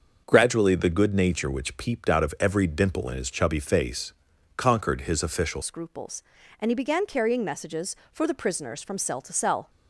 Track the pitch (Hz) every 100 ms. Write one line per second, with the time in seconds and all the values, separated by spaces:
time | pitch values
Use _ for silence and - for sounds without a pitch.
0 | _ _ - 117 120 117 101 90 90 85
1 | 104 98 92 85 71 67 - - - 117
2 | - 80 76 - 101 101 92 76 98 -
3 | 64 64 64 - 85 76 - 92 64 -
4 | - _ _ _ _ - 127 117 - 64
5 | 71 80 82 - 82 - - 165 165 -
6 | - - _ _ - - 220 240 262 320
7 | 403 269 226 247 185 147 156 160 180 -
8 | _ - 311 302 208 170 131 139 - -
9 | - 131 - - 208 123 143 _